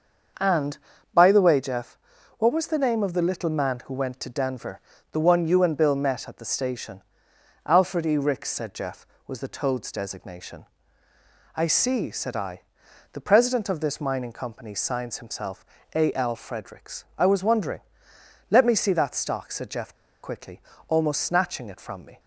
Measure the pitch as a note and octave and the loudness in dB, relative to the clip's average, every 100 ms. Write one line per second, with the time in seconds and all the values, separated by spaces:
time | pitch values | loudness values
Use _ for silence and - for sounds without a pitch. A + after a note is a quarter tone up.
0 | _ _ _ - G3 E3+ C#3+ - _ - | _ _ _ -2 0 2 -2 -8 _ -20
1 | _ - F3+ G#3 F3+ C#3+ C3 B2 - _ | _ 6 8 8 6 4 2 -6 -6 _
2 | _ _ _ _ A#3 D4+ - D4+ C4 A3+ | _ _ _ _ 0 0 -2 0 0 0
3 | G3+ F3 E3+ F#3 E3+ D#3 C3+ B2 - C3+ | 0 0 0 -2 -2 0 -2 -4 -6 -4
4 | C3 B2+ C3+ B2 C3 B2+ A2+ F#2+ _ - | -4 -6 -8 -4 -4 -4 -10 -10 _ -20
5 | _ D#3 E3 F3 E3 F3+ F3+ D3+ D3+ C#3 | _ 0 4 4 4 4 2 4 2 4
6 | C#3 B2+ - - A#2 - B2+ B2 - G2 | 0 -2 -8 -12 -8 -4 -4 -4 -10 -14
7 | _ _ _ _ _ _ - F3 F3+ F3 | _ _ _ _ _ _ 4 4 4 -2
8 | D#3+ D3+ C#3+ C3 - - A2 - F#2 - | 0 0 0 -2 -6 -8 -8 -6 -8 -8
9 | _ _ - C3 C3+ - C#3 C3 - G#2+ | _ _ -12 -10 -8 -2 0 0 -4 -6
10 | G2 F#2 G#2 F2+ - D#2+ - _ _ _ | -6 -8 -12 -14 -12 -16 -18 _ _ _
11 | _ _ _ _ _ - E3 - B3 C4 | _ _ _ _ _ -4 -2 0 0 -2
12 | C3+ - C3+ A2+ G2 F2+ _ _ _ - | -2 -6 -6 -4 -6 -10 _ _ _ -20
13 | _ C#3+ - G#3 B3 B3 G3+ D#3+ D3+ - | _ -12 6 6 6 -2 -2 -2 -2 -2
14 | C#3+ C3 A#2+ - B2 A2 A2+ G2+ - B2 | -2 -2 -4 -8 -10 -8 -10 -6 -4 -4
15 | B2 - A#2 - G2+ F#2 _ - _ D#3+ | -4 -10 -10 -8 -8 -8 _ -20 _ 0
16 | D#3 - B2 A#2 - A#2 - G2 - - | 0 2 -2 -4 -6 -8 -8 -20 -16 -16
17 | - - F#3+ G3 G3 A3+ D#3+ F2+ _ _ | -16 0 2 4 2 0 0 -6 _ _
18 | _ - - _ _ A3 A#3+ A3 G#3 E3+ | _ -20 -20 _ _ 4 6 2 2 0
19 | C#3 - - A2 - - B2 B2 A2 _ | 0 -2 -4 -6 -6 -10 -8 -8 -8 _
20 | _ _ - A#2 - F2+ _ - - D#3+ | _ _ -10 -10 -10 -18 _ -20 -2 0
21 | D#3 D3 - F3 F3+ - A#2 F2+ - F#2+ | 2 -2 0 0 -2 -6 -12 -12 -12 -12
22 | D#2+ A2+ | -12 -20